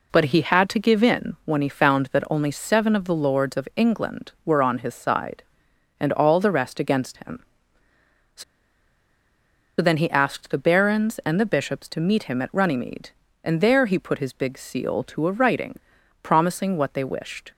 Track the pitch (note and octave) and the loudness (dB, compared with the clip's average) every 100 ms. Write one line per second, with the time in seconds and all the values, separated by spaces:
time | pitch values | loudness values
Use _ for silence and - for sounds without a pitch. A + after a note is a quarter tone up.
0 | _ E3+ D3+ E3+ - F3+ F#3+ A3+ A3+ G#3+ | _ 2 4 0 4 2 2 0 2 4
1 | A#3 - - - - D3 C#3+ - C#3+ C3+ | 4 2 -4 -10 -4 -2 -2 2 2 4
2 | C3+ C#3+ - D#3 D3 - - G#3+ A3 G#3 | 0 -2 0 -2 -2 -6 0 0 2 -2
3 | F3+ E3 C#3+ C3+ C3+ - - - A#3 G#3+ | -2 -2 0 0 -2 -4 -6 -2 0 0
4 | - - - _ - D3+ C3 A#2+ A#2+ - | -6 -8 -16 _ 0 2 2 0 -8 -6
5 | - - - - _ _ _ _ _ _ | -2 -2 -4 -14 _ _ _ _ _ _
6 | D3 - D3+ E3+ G#3 D#3 B2+ - D3 C3+ | -2 2 4 4 2 0 -4 -4 -2 -2
7 | B2 - - E2 _ _ _ _ _ _ | -2 -12 -16 -16 _ _ _ _ _ _
8 | _ _ _ - - _ _ _ _ _ | _ _ _ -20 -20 _ _ _ _ _
9 | _ _ _ _ _ _ _ - E3+ D#3 | _ _ _ _ _ _ _ 0 2 2
10 | E3 C#3+ C#3 - - D3 E3 F3+ G3+ G#3+ | 2 2 0 -2 -8 0 2 4 4 0
11 | A3 - D#3 E3 A3+ D3 - C#3 - D#3+ | -2 -4 -2 0 0 -2 -2 -8 -8 -4
12 | E3+ G#3+ - B2+ C3 F3+ F#3+ B2+ - - | 0 0 -2 -6 -4 0 0 -2 -6 -12
13 | - _ _ _ - E3 G#3 C4+ A#3+ F3+ | -18 _ _ _ -4 0 4 4 2 -2
14 | - C#3+ C3 - C3 C3 - B2+ - G2+ | -2 -4 -4 -4 -6 -6 -10 -6 -4 -4
15 | - - D#3+ G3+ B3+ D3+ C2+ - _ _ | -6 -4 -4 0 0 0 -6 -12 _ _
16 | _ _ - D#3+ F3 - F#3+ F3 C#3 C#3 | _ _ 2 4 4 0 -4 -2 -2 -2
17 | C3 - - - - | -6 -6 -10 -16 -18